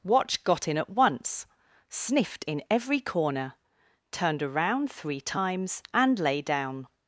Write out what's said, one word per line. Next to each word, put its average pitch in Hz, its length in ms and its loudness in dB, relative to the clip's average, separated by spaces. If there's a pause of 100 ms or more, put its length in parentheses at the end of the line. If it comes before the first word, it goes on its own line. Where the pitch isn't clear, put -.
Watch - 400 2
got - 240 2
in 151 100 0
at - 120 -2
once, 202 580 0 (420)
sniffed - 560 -2
in 151 240 -4
every 247 300 2
corner, 139 560 -2 (560)
turned 156 320 0
around 180 480 0
three 143 300 -6
times, 185 640 -4 (120)
and 262 240 4
lay 147 220 2
down. 135 480 -4 (200)